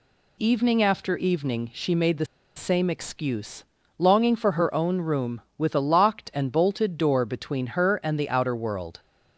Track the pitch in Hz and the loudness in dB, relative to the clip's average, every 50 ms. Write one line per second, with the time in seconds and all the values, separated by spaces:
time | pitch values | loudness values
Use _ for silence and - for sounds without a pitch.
0 | _ _ _ _ _ _ _ _ 208 220 247 214 240 240 233 226 214 196 190 - | _ _ _ _ _ _ _ _ 0 0 2 2 2 2 2 4 4 2 2 0
1 | - - 180 - 165 185 180 151 139 135 120 117 117 117 - - - - 175 170 | -2 -4 -2 0 0 0 0 0 0 -2 -2 -2 -4 -6 -10 -8 -2 -2 0 2
2 | 165 170 170 147 160 - _ _ _ _ _ - - - 180 180 180 180 165 - | 2 0 0 0 -4 -6 _ _ _ _ _ -12 -2 -2 0 0 2 0 -2 -4
3 | - - - - 156 139 123 107 101 - - - - _ _ _ _ _ _ - | -8 -14 -10 -6 -4 -4 -4 -4 -6 -10 -16 -20 -20 _ _ _ _ _ _ 2
4 | 165 180 196 220 233 240 233 220 - 208 151 165 160 - - 156 165 175 185 185 | 4 4 4 6 4 2 0 2 2 0 2 2 0 0 0 0 0 0 -2 -2
5 | 170 160 151 139 127 120 120 113 _ _ _ - 151 156 - 147 139 143 160 175 | -2 0 0 0 -2 -4 -6 -8 _ _ _ -4 -4 0 0 0 2 4 4 4
6 | 196 220 208 - _ - - 143 139 131 117 160 175 202 196 - 220 202 175 147 | 4 4 2 -4 _ -8 -4 -4 -4 0 2 2 2 2 2 0 -4 -4 -2 0
7 | 165 147 135 127 123 104 123 120 - - 143 131 127 117 - 180 180 190 208 - | 0 2 2 2 0 -2 -4 -8 -6 -6 -4 -4 -4 -4 -2 0 0 0 0 0
8 | - 156 156 147 147 - 123 127 127 127 123 113 113 110 104 95 87 85 82 - | -2 -4 -2 -2 -2 -2 0 0 0 0 -2 -4 -4 -4 -4 -4 -8 -10 -14 -18
9 | _ _ _ _ _ _ _ | _ _ _ _ _ _ _